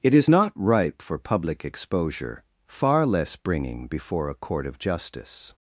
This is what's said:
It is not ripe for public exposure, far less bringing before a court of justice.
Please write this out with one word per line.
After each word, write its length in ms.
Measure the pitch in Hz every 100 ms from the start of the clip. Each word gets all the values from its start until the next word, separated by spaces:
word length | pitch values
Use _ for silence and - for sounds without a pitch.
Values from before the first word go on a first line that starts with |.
It 120 | 131
is 160 | 147 139
not 240 | 175 208
ripe 460 | - 98 113 82 -
for 180 | - 78
public 460 | - 104 85 76
exposure, 800 | 73 - - 92 80 - 62 57 _ _
far 400 | _ - 135 151
less 300 | 147 90 73
bringing 540 | - 95 80 65 60 62
before 400 | 76 - 87 73
a 40 |
court 300 | 69 - 80
of 140 | 69 65
justice. 720 | 95 85 - 62 - - - _ _